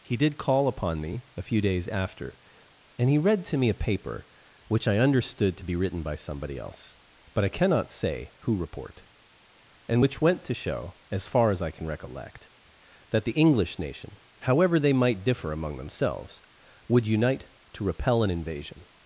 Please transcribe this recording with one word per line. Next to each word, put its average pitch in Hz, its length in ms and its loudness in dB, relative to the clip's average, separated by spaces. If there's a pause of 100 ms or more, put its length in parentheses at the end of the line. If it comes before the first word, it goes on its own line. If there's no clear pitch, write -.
He 120 160 -4
did 147 200 2
call 139 300 2
upon 85 320 -2
me 87 240 -6 (140)
a - 40 -8
few 107 200 0
days 92 260 0
after; 95 520 -6 (580)
and 123 120 2
he 147 80 4
read 185 280 2
to - 120 -2
me 127 120 4
a 101 40 2
paper, - 540 -4 (400)
which 107 200 0
I 101 100 4
understood 120 600 2
to 90 60 -14
be 87 120 -4
written 87 280 -2
by 76 120 -6
somebody 71 420 -8
else, - 400 -12 (360)
but 104 100 2
I 98 60 2
cannot 175 420 2
say 65 480 -4
who; 113 160 0
report 78 480 -8 (880)
and 117 100 4
which 131 220 2
went 165 220 2
to 123 100 -6
show, 73 400 -6 (180)
as 95 160 -6
far 117 220 4
as 92 140 0
I 80 80 -4
can 80 160 -8
recollect, 76 640 -10 (580)
that 110 160 0
the 117 60 -2
English 135 500 4
nation, - 380 -10 (240)
however 165 400 4
they 143 120 4
might 123 300 2
differ 101 300 0
among 78 240 -4
themselves, 69 640 -6 (460)
would 117 180 4
unite 117 400 2 (240)
to - 140 -8
repel 117 400 0
an 98 40 2
invasion. 80 540 -6 (220)